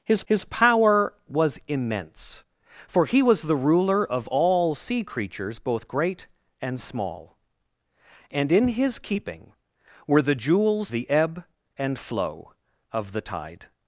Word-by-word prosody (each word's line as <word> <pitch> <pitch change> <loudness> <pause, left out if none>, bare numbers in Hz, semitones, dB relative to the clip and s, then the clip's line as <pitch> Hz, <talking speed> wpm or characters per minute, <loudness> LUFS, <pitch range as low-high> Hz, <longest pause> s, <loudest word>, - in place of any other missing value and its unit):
His 220 -3 +2
his 215 -3 +1
power 220 -3 +5
was 155 0 0
immense, 115 - -5 0.4
for 175 -3 +3
he 265 +3 +4
was 230 -9 +4
the 155 0 +1
ruler 180 +9 +3
of 125 -2 -4
all 170 +2 +2
sea 245 - -3
creatures 105 - -7
both 115 -3 -4
great 170 +8 -2 0.3
and 125 0 -5
small, - - -8 0.9
and 140 +2 -1
in 225 +8 +5
his 255 +1 0
keeping 200 - -7 0.5
were 150 +1 +5
the 145 0 +1
Jewels 205 - +1
the 120 +1 -4
Ebb 160 +4 +1 0.3
and 135 -2 -3
Flow - - -6 0.4
of 110 -3 -4
the 110 +1 -4
Tide. - - -10
160 Hz, 140 wpm, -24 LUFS, 130-205 Hz, 0.9 s, power